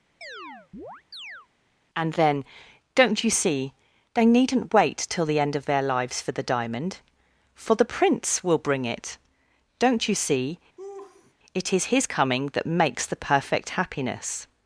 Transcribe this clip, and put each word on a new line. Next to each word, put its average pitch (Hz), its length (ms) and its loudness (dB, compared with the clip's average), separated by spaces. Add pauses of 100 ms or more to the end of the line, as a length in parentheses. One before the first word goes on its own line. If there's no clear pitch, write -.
(1900)
And 160 200 -4
then, 147 300 2 (500)
don't 233 280 4
you 226 80 2
see, 135 420 -2 (420)
they 226 100 4
needn't 247 500 4
wait 180 320 4
till 165 200 -2
the 151 120 2
end 147 160 0
of 139 120 -2
their 139 160 2
lives 127 380 -2
for 143 120 -6
the 131 100 -4
diamond, 120 560 -4 (560)
for - 200 0
the 233 100 4
prince - 580 0
will 165 160 2
bring 135 260 -2
it! - 340 -8 (600)
Don't 240 300 2
you 202 60 2
see? 139 440 -2 (960)
It 185 200 -2
is 185 120 0
his 262 200 2
coming 135 480 0
that - 120 -2
makes 165 400 0
the - 100 -6
perfect - 540 0
happiness!" - 760 -6 (180)